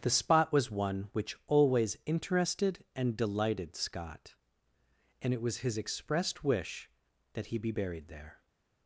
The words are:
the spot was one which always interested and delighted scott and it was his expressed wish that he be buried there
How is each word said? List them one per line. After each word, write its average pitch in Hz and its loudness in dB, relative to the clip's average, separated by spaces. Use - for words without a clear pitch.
the 127 0
spot 160 4
was 139 2
one 101 -2
which - -4
always 127 4
interested 180 0
and 127 0
delighted 104 0
scott - -10
and 127 0
it 123 -2
was 117 -2
his 117 -2
expressed - -4
wish 120 0
that 107 -6
he 117 -4
be 110 -2
buried 90 -4
there 76 -16